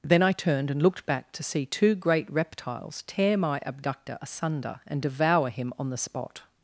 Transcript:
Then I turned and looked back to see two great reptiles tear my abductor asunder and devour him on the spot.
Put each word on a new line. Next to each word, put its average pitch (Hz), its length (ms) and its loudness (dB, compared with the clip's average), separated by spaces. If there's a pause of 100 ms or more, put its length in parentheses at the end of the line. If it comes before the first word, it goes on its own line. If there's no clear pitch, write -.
Then 170 200 6
I 190 80 4
turned 143 400 0
and 143 120 0
looked 185 220 4
back 131 280 -2
to - 120 -12
see 143 220 -2
two 214 280 4
great 170 360 2
reptiles - 760 -6
tear 196 300 2
my 151 300 0
abductor 135 560 -6
asunder 139 640 -4
and 143 160 -4
devour 147 480 2
him 123 280 -6
on 135 120 -2
the 127 80 -4
spot. - 420 -8 (240)